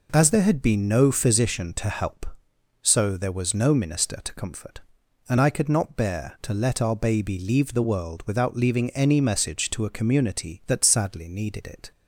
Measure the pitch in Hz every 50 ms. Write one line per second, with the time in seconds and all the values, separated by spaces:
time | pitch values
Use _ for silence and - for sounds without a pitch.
0 | _ _ - 151 160 156 - 220 185 208 185 131 - 117 107 101 101 101 110 120
1 | 143 139 127 - - 127 110 107 120 107 - - 90 85 - - - 104 - -
2 | - 78 - _ - - - - _ _ _ _ _ _ _ _ - - - 123
3 | 104 101 95 90 98 95 90 92 92 90 - 101 113 143 151 135 95 78 78 -
4 | - - - - - - - - - 90 - - - - _ - - _ _ _
5 | _ _ _ _ _ - 127 120 135 147 - - 151 147 151 156 - - - -
6 | 117 98 90 80 69 - - _ - - 104 101 113 131 123 - 120 110 113 107
7 | - 113 113 110 98 101 98 90 92 98 120 139 143 - 120 120 117 113 107 92
8 | 85 82 82 82 - - 98 123 123 - - 117 123 123 117 123 120 123 - 135
9 | 139 143 147 147 139 120 101 95 - - - - - - - - 107 104 - -
10 | 110 113 127 143 131 101 92 - - 82 82 - - - 127 - - - - 120
11 | 101 95 - 85 82 85 87 101 107 107 - - - - - - - - _ _
12 | _